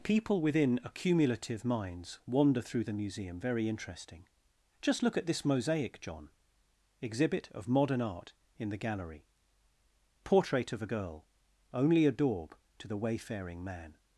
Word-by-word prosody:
People 210 -2 +2
within 150 -5 +4
accumulative 125 - +1
minds 95 -8 -4
wander 135 +1 +5
through 120 0 -3
the 110 - -5
museum, 100 -3 -6
very 115 0 -1
interesting, 110 - -9 0.5
"Just 280 -3 +1
look 235 - +3
at - - -1
this 160 -2 -1
mosaic, 145 +2 0
John." 75 -1 -12 0.7
Exhibit 155 - 0
of - - -12
modern 135 0 +3
art 105 -7 -6 0.2
in 110 - -5
the 105 -1 -7
gallery. 90 -9 -6 1.0
"Portrait 140 -11 +3
of 115 - -6
a 110 - -5
girl," 95 -10 -6 0.5
only 155 +5 +5
a 145 - +6
daub 110 - -1 0.2
to - - -13
the 105 - -5
wayfaring 100 -6 -5
man. 85 -5 -11
120 Hz, 145 wpm, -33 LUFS, 100-145 Hz, 1.0 s, a